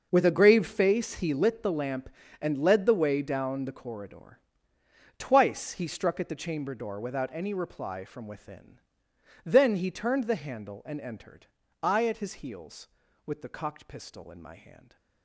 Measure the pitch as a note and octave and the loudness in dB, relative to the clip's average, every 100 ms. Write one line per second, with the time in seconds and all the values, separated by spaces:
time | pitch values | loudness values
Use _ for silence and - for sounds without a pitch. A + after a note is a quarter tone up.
0 | _ F3+ F3 D3+ G#3 A3+ E3+ - F#3+ A3+ | _ 4 4 8 8 8 4 2 2 2
1 | - - E3+ C#3 G#3 A3+ G3+ D#3 C#3 C3 | -2 -4 -2 2 0 0 -4 -2 -4 -6
2 | - - - - D3+ C#3 D#3+ G#3+ F#3+ G#3 | -8 -20 -20 -6 -4 2 4 6 4 4
3 | D3+ C#3+ C#3+ C3+ C3 C3+ C3 C3 B2+ G#2+ | 2 2 -2 -2 -2 -4 -6 -8 -10 -10
4 | G2+ E2 - - _ _ _ _ _ _ | -10 -14 -20 -20 _ _ _ _ _ _
5 | - _ - C4+ F#3 - - - E3+ - | -20 _ 4 6 6 0 -12 -6 -6 0
6 | F#3 E3 E3+ D3+ E3+ D#3 C#3 A#2+ A2 G2+ | -2 0 -6 -6 -6 -6 -6 -8 -8 -6
7 | A#2+ C3+ C3 E3 G3+ G3 F3 - A2 F#2+ | -6 -4 -4 -6 -6 -4 -6 -6 -8 -8
8 | F#2+ B2 G#2+ G#2 - F#2+ - A#2 _ _ | -10 -14 -14 -14 -16 -18 -20 -20 _ _
9 | _ _ _ - - A3 C4+ G3 F#3 - | _ _ _ -18 4 6 6 2 -2 -4
10 | A#3 C#4 A3 G3 C#3+ A2+ G2+ G2+ - D3 | -2 -2 -2 -4 -6 -10 -12 -14 -10 -10
11 | A#2 A2 - D2 _ _ _ _ E3 G#3 | -10 -12 -16 -20 _ _ _ _ -2 0
12 | A#3 - G3 - C#3 F#2+ D#2 - - _ | 0 -2 -8 -8 -12 -12 -14 -18 -20 _
13 | _ _ - D3 C3 - D3+ D3+ - C3+ | _ _ -10 -10 -10 -8 -10 -10 -18 -16
14 | - G2+ F2 E2+ D2+ E2 - - A#2+ _ | -16 -16 -16 -16 -16 -18 -20 -20 -20 _
15 | _ _ | _ _